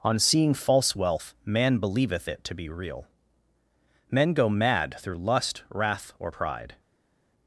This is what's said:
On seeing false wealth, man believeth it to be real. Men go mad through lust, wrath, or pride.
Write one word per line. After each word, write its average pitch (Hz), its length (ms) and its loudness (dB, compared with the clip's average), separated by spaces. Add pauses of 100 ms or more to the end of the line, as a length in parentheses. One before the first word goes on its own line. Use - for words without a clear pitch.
On 110 160 2
seeing 156 340 4
false 135 420 2
wealth, 87 400 -2 (100)
man 120 320 2
believeth 98 500 0
it - 180 -8
to 90 100 -6
be 85 140 -10
real. 80 360 -8 (1040)
Men 147 240 2
go 131 160 4
mad 104 500 2
through 92 180 -8
lust, 110 520 -2
wrath, 104 500 -4
or 87 120 -6
pride. 65 480 -6 (720)